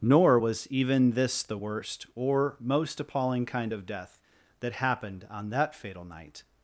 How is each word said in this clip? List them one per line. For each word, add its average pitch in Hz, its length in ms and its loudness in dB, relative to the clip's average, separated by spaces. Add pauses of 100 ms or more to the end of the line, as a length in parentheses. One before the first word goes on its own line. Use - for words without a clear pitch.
Nor 135 380 6
was 113 320 0
even 131 420 4
this 123 320 0
the 107 140 -8
worst 107 600 -8
or 139 440 0
most 139 400 -2
appalling 127 460 -2
kind 117 280 -4
of 101 140 -6
death 95 340 -12 (420)
that 120 120 -4
happened 104 560 -2
on 104 220 -8
that 143 240 -2
fatal 90 300 -14
night. 82 380 -18 (200)